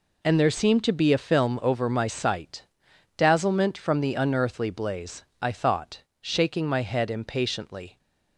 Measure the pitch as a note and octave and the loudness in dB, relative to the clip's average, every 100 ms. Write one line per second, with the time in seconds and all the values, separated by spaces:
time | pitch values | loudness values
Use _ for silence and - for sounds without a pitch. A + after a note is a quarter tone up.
0 | _ _ D#3 D#3+ D3+ - G#3+ A3+ A3+ E3 | _ _ 2 4 4 4 2 4 2 2
1 | D3+ C#3 - D3+ B2 B2 C3 B2 B2 B2 | 4 2 2 2 2 0 -2 0 0 0
2 | A2+ - A#2+ F#2 D2+ - _ _ _ _ | -2 -2 -2 -2 -8 -18 _ _ _ _
3 | _ - D#3 D#3+ F#3+ F#3+ G3 - - D3 | _ 2 4 4 2 2 0 -2 -2 0
4 | C#3 B2 C#3 C3 B2 - A2+ G2 G#2+ F#2 | 0 0 0 0 -2 -2 -6 -4 -6 -6
5 | F2 - _ _ B2 - C3+ F2+ D#2 - | -10 -16 _ _ -6 0 0 0 -4 -18
6 | _ _ - - E3 E3+ D#3 C3 A2 B2 | _ _ -6 -2 -2 -2 -2 -2 -2 -2
7 | A2+ A2+ A2+ C3 B2 - - G2+ F2+ _ | -2 -4 -6 -4 -4 -6 -10 -14 -16 _
8 | _ _ _ | _ _ _